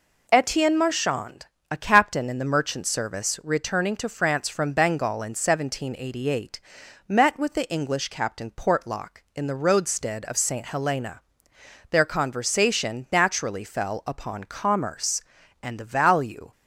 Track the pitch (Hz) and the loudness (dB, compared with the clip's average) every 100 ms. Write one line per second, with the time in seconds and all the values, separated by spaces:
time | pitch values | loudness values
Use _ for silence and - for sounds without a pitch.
0 | _ _ _ 247 262 320 311 320 330 311 | _ _ _ 4 6 2 2 4 2 0
1 | - 127 101 - - _ _ 151 - 208 | -2 -2 -6 -14 -20 _ _ -8 6 6
2 | 208 151 123 127 139 143 143 131 - - | 6 -4 -2 -2 2 2 0 -4 -4 -4
3 | 110 95 107 - 156 156 - 185 185 214 | -4 -4 -4 -6 -2 -2 0 -2 -2 -2
4 | 233 - 165 147 - - 147 143 170 156 | -6 0 0 0 -2 -2 -2 2 2 2
5 | 120 110 110 113 - 160 139 - 135 123 | -2 -2 -6 -4 0 0 0 -6 -8 -8
6 | 131 123 135 131 101 - _ - - - | -8 -4 -2 -2 -6 -16 _ -20 -20 -20
7 | - 208 285 277 294 - - 160 139 139 | -2 4 4 2 -4 -4 -4 -4 -2 -2
8 | - - 113 - 113 - - 175 117 107 | -4 -4 -6 -4 -12 -4 0 0 0 -8
9 | - - _ - 143 135 160 196 175 - | -8 -18 _ -8 -6 -2 2 2 0 -6
10 | 113 110 - 127 - 123 117 147 139 139 | -6 -8 -6 -2 -2 -4 -6 -4 -2 -2
11 | 113 - _ _ _ _ - - _ 165 | -6 -12 _ _ _ _ -20 -20 _ 2
12 | 156 175 135 123 120 - 220 220 113 117 | 2 2 -2 -2 -2 4 4 2 -2 -6
13 | 131 175 180 - 127 101 104 - 98 107 | 0 4 4 2 -4 -6 -6 -4 -2 -4
14 | - - - 104 101 - 202 202 117 - | -6 -8 -8 -8 -10 -2 0 2 0 -4
15 | - - _ _ _ _ 127 113 110 131 | -4 -4 _ _ _ _ -10 -10 -4 4
16 | 156 175 123 - - _ | 6 4 0 -8 -18 _